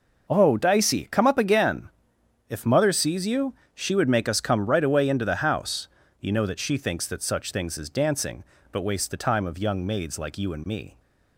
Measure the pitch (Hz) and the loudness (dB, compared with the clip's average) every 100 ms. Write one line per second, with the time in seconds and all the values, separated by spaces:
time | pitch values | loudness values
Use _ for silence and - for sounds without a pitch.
0 | _ _ _ 165 180 110 170 214 208 120 | _ _ _ 6 6 6 4 4 2 0
1 | - - 247 269 196 214 160 73 - _ | 0 4 4 4 2 4 2 -2 -10 _
2 | _ _ _ _ _ 113 113 139 208 - | _ _ _ _ _ -4 4 4 4 2
3 | 147 180 190 254 277 - _ - - 196 | -2 -2 -2 -2 -4 -8 _ -10 -2 2
4 | 135 120 113 107 - 117 101 156 143 147 | 4 2 2 -2 0 0 2 2 4 2
5 | 139 135 104 113 156 110 - - - _ | 2 0 0 0 0 -2 -4 -10 -10 _
6 | _ _ 95 107 101 90 - 139 107 85 | _ _ -2 0 -2 -4 -4 -4 -4 -6
7 | - 90 - 90 - 101 85 78 76 - | -6 -6 -4 -4 -4 -6 -6 -8 -8 -2
8 | 151 143 69 60 - _ _ 104 90 98 | -2 -2 -6 -10 -18 _ _ -6 -4 -4
9 | - 92 - 110 92 82 104 95 92 107 | -6 -4 -2 -2 -2 -4 -4 -2 -4 -4
10 | 80 76 76 - 98 78 80 107 57 - | -6 -8 -8 -6 -6 -6 -8 -8 -10 -20
11 | _ _ _ | _ _ _